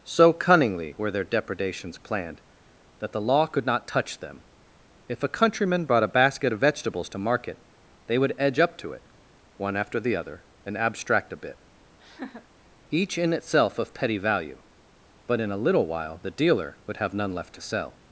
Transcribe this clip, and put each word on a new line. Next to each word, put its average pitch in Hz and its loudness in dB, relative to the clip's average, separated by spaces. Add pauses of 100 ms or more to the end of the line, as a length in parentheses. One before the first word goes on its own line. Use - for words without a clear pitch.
So 170 6
cunningly 110 2
were 104 -2
their 98 -2
depredations 95 -4
planned 85 -8 (580)
that 107 -6
the 107 -4
law 135 4
could 139 -2
not 120 0
touch - -2
them. 71 -14 (640)
If - -6
a 143 -2
countryman 180 0
brought 120 4
a 101 -2
basket 131 4
of 104 -6
vegetables 104 0
to - -10
market, 107 -2 (480)
they 117 0
would 131 2
edge 139 0
up 170 2
to 76 -10
it, 65 -16 (540)
one 98 -2
after 104 -2
the 110 0
other, 76 -8 (220)
and 101 -6
abstract 110 0
a 82 -10
bit, - -12 (1300)
each 175 -2
in 170 2
itself 131 2
of - -4
petty 113 -2
value, 90 -2 (680)
but 120 0
in 104 -2
a 98 -4
little 135 2
while 80 -6
the 95 -6
dealer 110 0
would 104 -8
have 98 -4
none 101 -2
left 85 -8
to - -20
sell. 87 -6 (140)